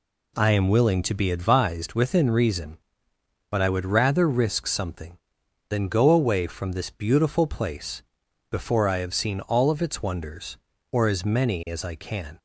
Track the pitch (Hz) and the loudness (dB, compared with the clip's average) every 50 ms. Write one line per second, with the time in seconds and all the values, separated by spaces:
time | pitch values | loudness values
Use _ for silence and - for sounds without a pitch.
0 | _ _ _ _ _ _ _ - 107 110 107 101 95 95 101 117 123 110 95 90 | _ _ _ _ _ _ _ 0 2 4 4 4 4 4 4 4 4 4 2 0
1 | 87 - 101 95 98 92 87 85 87 107 123 135 117 87 85 85 82 - - 113 | 0 -2 -2 0 0 -2 -2 0 2 4 4 4 4 0 -2 -4 -8 -4 0 -2
2 | 123 127 - 180 147 120 113 120 120 113 95 85 80 76 80 _ _ _ _ _ | 0 2 2 2 2 4 4 4 2 2 0 -2 -6 -10 -14 _ _ _ _ _
3 | _ _ _ _ _ _ _ _ _ _ - 98 95 95 95 92 92 95 101 110 | _ _ _ _ _ _ _ _ _ _ -2 0 0 2 0 0 -2 0 2 2
4 | 123 135 143 170 175 160 127 120 120 107 - - - - - - 98 85 - - | 2 2 2 2 0 2 2 0 0 0 -2 -6 -6 -6 -6 -4 -6 -8 -8 -12
5 | 85 85 85 _ _ _ _ _ _ _ _ _ _ _ 104 104 101 92 104 110 | -14 -16 -16 _ _ _ _ _ _ _ _ _ _ _ -4 -2 -2 0 2 4
6 | 127 151 165 170 147 117 104 92 87 85 - - 101 92 90 92 90 - - _ | 6 6 6 4 4 2 2 0 0 -2 -6 -6 -6 -4 -4 -4 -6 -6 -8 _
7 | 104 107 127 151 160 147 - - 165 151 - - 117 85 73 - - - - - | 0 2 2 2 2 2 0 -2 -2 -2 -2 -4 -4 -4 -4 -8 -12 -12 -14 -14
8 | _ _ _ _ _ _ _ _ _ _ - 98 - - 120 113 107 98 92 92 | _ _ _ _ _ _ _ _ _ _ -8 -8 -2 0 2 2 2 2 0 -2
9 | 92 90 - - - 110 98 95 - - 113 120 131 147 156 147 175 156 - - | -4 -4 -6 -4 -4 -4 -4 -6 -4 -2 0 2 2 2 2 0 -4 -4 -4 -4
10 | - 95 90 90 82 78 80 82 - - - _ _ _ _ _ _ _ - 123 | -4 -4 -4 -4 -6 -8 -12 -12 -14 -14 -16 _ _ _ _ _ _ _ 0 2
11 | 113 107 101 90 87 104 107 123 131 123 98 85 82 85 85 82 - 87 85 - | 2 2 0 0 0 0 0 2 2 0 -2 -2 -4 -6 -6 -6 -6 -8 -8 -10
12 | - - 110 101 85 76 80 - | -10 -8 -8 -8 -8 -10 -12 -14